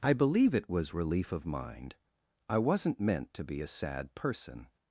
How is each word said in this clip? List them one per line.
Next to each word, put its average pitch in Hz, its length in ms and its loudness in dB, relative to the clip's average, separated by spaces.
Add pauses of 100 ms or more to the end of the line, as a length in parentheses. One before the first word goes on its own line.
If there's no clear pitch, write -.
I 143 100 4
believe 151 420 4
it 104 120 0
was 85 280 0
Relief 85 360 0
of 78 140 -4
Mind. 64 500 -6 (540)
I 107 80 2
wasn't 156 420 0
meant 98 360 0
to - 80 -6
be 71 180 -6
a 73 60 -6
sad 69 480 -6
person. 64 520 -6 (240)